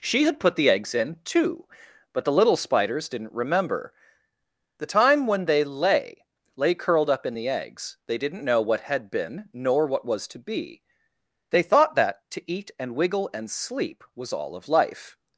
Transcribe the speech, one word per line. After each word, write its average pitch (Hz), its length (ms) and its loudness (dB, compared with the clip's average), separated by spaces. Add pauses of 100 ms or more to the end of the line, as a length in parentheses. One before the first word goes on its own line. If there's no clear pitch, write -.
She 262 220 0
had 294 160 0
put 180 160 2
the 143 140 4
eggs 104 260 2
in, 120 280 -2
too, - 440 -2 (440)
but 123 140 -4
the 143 60 2
little 190 260 4
Spiders 120 500 0
didn't 110 240 -8
remember 131 640 -2 (840)
the 151 80 -8
time 262 400 4
when 196 180 0
they 151 180 4
lay 143 600 -2 (320)
lay 147 180 0
curled 165 340 2
up 139 160 0
in 120 120 -4
the 113 160 -4
eggs. 73 560 -8
They 117 100 -2
didn't 139 300 -6
know 120 160 4
what 110 180 2
had 127 300 -6
been 113 420 -6
nor 131 340 0
what 135 200 -4
was 110 200 -4
to - 120 -18
be 120 440 -8 (680)
they 180 140 4
thought - 320 4
that 104 340 0
to - 220 -10
eat 196 260 -8
and 127 160 -6
wiggle 185 400 0
and 110 160 -8
sleep - 540 -8 (100)
was 123 180 -8
all 73 220 -6
of 92 140 -12
life. - 500 0 (180)